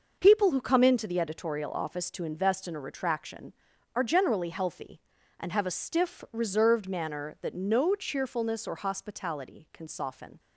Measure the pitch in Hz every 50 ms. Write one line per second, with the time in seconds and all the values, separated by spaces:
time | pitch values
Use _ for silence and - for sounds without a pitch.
0 | _ _ _ _ - 392 427 427 415 381 269 262 - - 262 247 247 262 254 226
1 | - 180 175 175 170 151 160 - - 165 147 151 151 - - 160 175 170 - 180
2 | 180 - - - 170 160 156 156 190 190 190 - - 180 165 151 135 147 - -
3 | - 175 156 156 - - - - - - _ _ _ _ _ _ _ _ _ 240
4 | 262 220 302 359 392 330 220 185 175 170 160 196 190 180 - - - - - -
5 | _ _ _ _ _ _ _ _ - 175 165 214 185 185 - - - - - 330
6 | 359 349 - - - _ - 226 233 202 185 214 220 226 233 226 190 185 190 175
7 | 160 156 151 147 143 151 - _ - 165 - 175 190 202 214 240 302 359 403 403
8 | - - - 277 269 247 - 240 226 226 226 220 - - 165 - - 196 196 -
9 | _ 220 - - - 175 156 143 135 - - - 156 _ - - 165 156 - -
10 | 151 135 - _ - - - 160 _ _ _